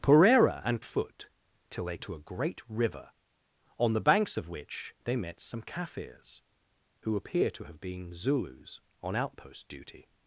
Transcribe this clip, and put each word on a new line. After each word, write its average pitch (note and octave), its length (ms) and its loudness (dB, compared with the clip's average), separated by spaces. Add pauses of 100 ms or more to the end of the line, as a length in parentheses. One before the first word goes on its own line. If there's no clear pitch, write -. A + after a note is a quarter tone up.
Pereira D3+ 640 8
and A#2 160 2
Foot - 480 -6 (400)
till F2+ 160 -4
they F2 120 -4
to - 160 -8
a D#2 60 -10
great A2 480 -4
river, A2 440 -2 (680)
on A#2 140 4
the A2 80 2
banks F3 340 4
of E2+ 140 -4
which - 460 -10 (100)
they B2 100 0
met F2 240 -6
some - 220 -8
Kaffirs, D2+ 800 -12 (600)
who A2 140 0
appear B2 360 0
to - 140 -12
have D#2+ 140 -16
been F#2 320 -8
Zulus F2 680 -4 (220)
on F#2+ 120 -2
outpost - 540 -6
duty. C2+ 380 -16 (200)